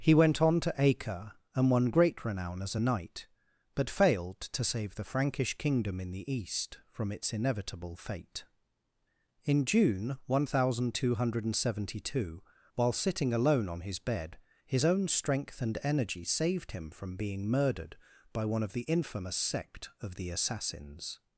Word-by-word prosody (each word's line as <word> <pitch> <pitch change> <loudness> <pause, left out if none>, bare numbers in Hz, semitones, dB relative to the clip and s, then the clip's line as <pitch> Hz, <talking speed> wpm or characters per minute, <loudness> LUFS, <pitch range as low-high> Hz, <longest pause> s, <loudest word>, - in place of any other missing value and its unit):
He 160 -1 +9
went 155 -1 +7
on 160 +1 +6
to 170 - 0
Acre, 110 -7 +1 0.2
and 130 0 +4
won 125 -1 +4
great 170 -2 +4
renown 90 -4 -4
as 100 - -4
a 110 - -2
knight, 115 -5 -2 0.5
but 140 - 0
failed 100 - +3
to 125 - -4
save 105 -5 -1
the 105 - -6
Frankish 135 +1 -1
kingdom 115 -10 0
in 90 -1 -7
the 95 +9 -7
East 115 - -3
from 105 -2 -5
its 105 - -3
inevitable 100 -7 -3
fate. - - -9 1.0
In 145 -2 +3
June, 135 - +3
one 135 +3 +2
thousand 125 -3 +1
two 125 -3 +1
hundred 115 -1 -1
seventy 105 -4 -1
two, 100 - -4 0.3
while 120 0 +3
sitting 170 -10 0
alone 120 - +3
on 85 +1 -7
his 95 0 -5
bed, 80 0 -4 0.3
his 130 +3 +2
own 185 +2 +4
strength 140 -4 0
and 110 -2 -1
energy 130 -12 -1
saved 170 - 0
him 80 -3 -9
from 90 +1 -10
being 100 0 -4
murdered 125 -11 0 0.4
by 110 -1 -1
one 110 +1 0
of 100 -3 -4
the 120 -1 -5
infamous 105 - -1
sect - - -2
of 90 -3 -9
the 90 -2 -6
Assassins. 75 -2 -3
115 Hz, 165 wpm, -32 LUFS, 95-140 Hz, 1.0 s, He